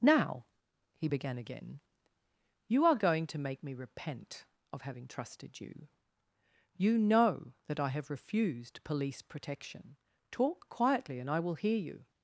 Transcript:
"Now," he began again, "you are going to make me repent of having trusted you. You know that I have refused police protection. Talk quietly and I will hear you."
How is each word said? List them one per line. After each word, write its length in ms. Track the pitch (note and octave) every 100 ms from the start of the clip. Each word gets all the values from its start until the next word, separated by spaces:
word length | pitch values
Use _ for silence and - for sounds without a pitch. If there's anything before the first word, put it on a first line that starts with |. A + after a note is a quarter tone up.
"Now," 440 | B3 D4+ D#3+ B2+ - _ _ _ _
he 120 | _ D#3
began 320 | C#3 C#3 B2
again, 420 | A2+ A#2 A#2+ C#3 _ _ _ _ _ _ _ _ _
"you 160 | A#3+ E4
are 100 | C4+
going 300 | F#3 D#3+ D#3+
to 100 | D3+
make 240 | C#3 C3+
me 120 | C#3
repent 720 | B2+ B2+ - - A#2+ G2+ - - _ _
of 100 | -
having 260 | C#3 B2 B2+
trusted 520 | - A#2 - C3+ -
you. 280 | G2+ - D3 _ _ _ _ _ _ _ _ -
You 220 | G3 A#3
know 560 | G#3 A3 A#3 D#3 B2 - -
that 140 | D3
I 100 | C#3
have 200 | C#3 C#3
refused 720 | C#3 - G#3+ G#3+ A#2+ A#2 -
police 360 | - D3+ C#3 -
protection. 760 | - D3 - C#3+ - - - - _ _ _
Talk 380 | - C4+ F4 -
quietly 500 | - B3 C4+ - B2
and 100 | B2+
I 100 | D#3+
will 160 | F3 D#3+
hear 220 | G#3 A3+
you." 280 | D#3+ - - _